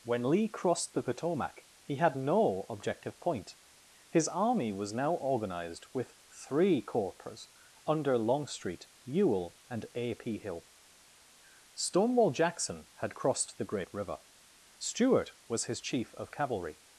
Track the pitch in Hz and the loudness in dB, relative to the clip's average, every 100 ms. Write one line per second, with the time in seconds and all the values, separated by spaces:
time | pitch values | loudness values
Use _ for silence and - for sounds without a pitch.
0 | 113 120 123 185 220 - 180 170 - - | 0 0 4 4 2 0 2 2 0 -2
1 | 123 - 165 160 85 - - - - 135 | -2 -2 -2 -2 -4 -8 -20 -18 -6 2
2 | 165 135 131 196 180 95 - 104 110 104 | 2 2 2 4 4 2 -4 -4 -4 -4
3 | 110 - 180 131 87 - - - - - | -8 -4 -2 -2 -6 -18 -20 -20 -20 -20
4 | - 165 156 165 220 240 117 98 101 113 | 0 2 2 0 2 2 0 -2 -2 0
5 | 147 175 135 131 104 87 85 85 - 131 | 0 0 0 0 0 -4 -6 -10 -8 -6
6 | 117 - - - - 139 196 147 - 123 | -6 -10 -20 -20 -2 2 4 4 2 -2
7 | 95 - - 107 - - - - - 156 | -2 -8 -14 -14 -20 -20 -20 -10 -2 0
8 | 139 123 110 139 135 - 98 85 - - | 2 2 4 2 0 -6 -6 -8 -12 -16
9 | - 156 196 95 87 - - 113 - 120 | -4 2 4 2 -2 -10 -10 -8 -6 -4
10 | 120 107 123 98 107 85 - - - - | -4 -4 -4 -6 -6 -8 -10 -20 -20 -20
11 | - - - - - - - - - 175 | -20 -20 -20 -20 -20 -20 -18 -8 0 4
12 | 226 247 202 127 170 - - 82 - - | 4 6 4 4 0 0 -6 -8 -12 -8
13 | 107 - 139 120 - - 107 104 85 101 | -8 0 0 0 -4 -6 -4 -4 -4 -6
14 | 92 73 - - - - - - - - | -6 -8 -12 -20 -20 -20 -20 -10 -8 0
15 | 262 139 82 - - 117 - 117 - 135 | 4 4 2 -12 -6 -4 -2 -6 -2 -4
16 | 110 - 104 - 143 107 82 78 - | -4 -8 -12 -4 -2 -2 -4 -10 -20